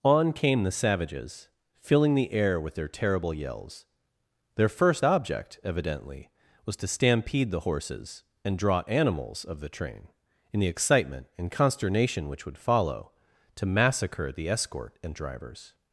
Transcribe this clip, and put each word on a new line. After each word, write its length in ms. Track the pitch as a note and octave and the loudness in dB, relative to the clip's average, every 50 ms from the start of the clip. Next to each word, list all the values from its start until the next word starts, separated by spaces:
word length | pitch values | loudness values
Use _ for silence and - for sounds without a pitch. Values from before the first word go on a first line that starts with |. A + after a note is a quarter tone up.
| - | 6
On 300 | C3+ C#3+ D#3 E3 E3 D3+ | 6 6 6 4 2 0
came 300 | - - C#3 C3+ A#2+ G2 | 2 2 4 4 4 2
the 80 | F#2 | 0
savages, 760 | - - - G#2+ G2+ F2+ E2+ D#2 D2+ C2+ A#1+ D2 - - - _ _ _ _ _ _ | 0 2 2 2 2 2 0 -4 -6 -10 -10 -10 -14 -18 -20 _ _ _ _ _ _
filling 400 | _ - - C#3+ D3 D3+ D3 C#3+ | _ 0 4 4 6 6 6 4
the 160 | C3+ B2 - | 2 2 2
air 280 | - G#2+ G#2 G2 F2+ E2 | 0 2 2 2 2 0
with 140 | D2+ D#2 - | -2 -4 -4
their 140 | - D#2 | -6 -6
terrible 480 | D2 - - A#2 G2+ F#2+ F2+ E2+ E2+ D#2+ | -6 -4 -2 0 0 0 0 0 -2 -4
yells. 500 | D2+ D2 C2+ A#1+ G#1 G1+ - - - _ _ _ _ _ _ _ _ _ _ _ _ _ _ _ | -4 -6 -8 -8 -10 -12 -14 -18 -20 _ _ _ _ _ _ _ _ _ _ _ _ _ _ _
Their 140 | - A2 G#2+ | 2 2 2
first 360 | - - F3+ F3+ D#3 - | 4 4 4 4 4 4
object, 560 | - C#3+ F#3 E3+ A#2+ - D2 A1+ - - - - _ | 4 4 4 2 0 -2 -6 -6 -6 -10 -18 -8 _
evidently, 640 | G2+ E2+ E2+ E2 E2+ D2+ C2+ A1 C#2 C#2 C#2 - _ _ _ _ _ _ _ _ | -4 -4 -2 -2 -2 -4 -4 -8 -12 -14 -14 -16 _ _ _ _ _ _ _ _
was 120 | - G2+ | -8 -6
to 100 | - - | -6 -6
stampede 640 | - - - C3+ B2 A#2+ A#2 A2 - - C#3 C3 G#2+ | -6 -2 2 4 4 4 4 0 0 0 0 0 0
the 100 | F2+ D#2+ | -2 -2
horses 600 | - F#2 D#2 C#2+ - - C2+ - - - - - _ _ _ _ _ | -2 -2 -2 -2 -4 -6 -10 -10 -10 -14 -16 -18 _ _ _ _ _
and 120 | G2+ F#2+ | -4 -2
draw 280 | F2 G2+ G2+ F#2 F2 - | 0 2 2 2 2 0
animals 580 | - A2 D3 D#3+ B2 F2 C#2+ B1 G#1 G#1+ - - | 0 0 2 2 2 0 -2 -6 -8 -10 -12 -10
of 140 | - E2+ D2 | -10 -10 -8
the 100 | D2+ C#2+ | -8 -12
train; 380 | - - E2+ B1 G#1+ G1+ - - _ _ _ _ _ _ _ _ | -8 -8 -8 -8 -8 -14 -18 -20 _ _ _ _ _ _ _ _
in 80 | - G#2 | 0 0
the 80 | G2 F2 | 2 2
excitement 580 | E2 - - - D3 C3 E2 C2 C#2 C2 B1+ _ _ | 0 -2 2 4 4 4 4 0 -8 -12 -12 _ _
and 140 | - F2 - | -6 -6 -6
consternation 760 | - - C#3+ C3+ - - - F#2+ G2 G#2+ A#2+ B2 - - D2+ C#2+ | 0 2 2 2 2 0 -2 0 2 2 2 0 0 -6 -6 -6
which 160 | C#2+ - - | -10 -10 -10
would 120 | D2 C#2+ | -14 -14
follow, 540 | - - - A#2+ A#2 F#2 D2+ B1 G1+ - - _ _ _ _ _ _ _ _ _ | -6 0 2 2 2 2 0 -2 -6 -10 -16 _ _ _ _ _ _ _ _ _
to 100 | - G#2 | -4 -2
massacre 640 | F#2+ F#2 G#2 A#2+ B2+ C3 - G#2+ F#2 - - D#2 C2+ | 0 4 4 4 4 2 0 -4 -4 -4 -4 -4 -4
the 180 | C2+ - D#2+ E2 | -4 -6 -2 -2
escort 480 | G#2+ A#2 - - - C#2 A1+ A1 _ _ | -2 -2 -2 -6 -8 -10 -10 -10 _ _
and 140 | - E2+ - | -10 -10 -8
drivers. 580 | - D#2 C2+ C2 A1+ - A#1 - - - - _ _ _ _ | -6 -8 -8 -8 -10 -12 -14 -16 -16 -20 -20 _ _ _ _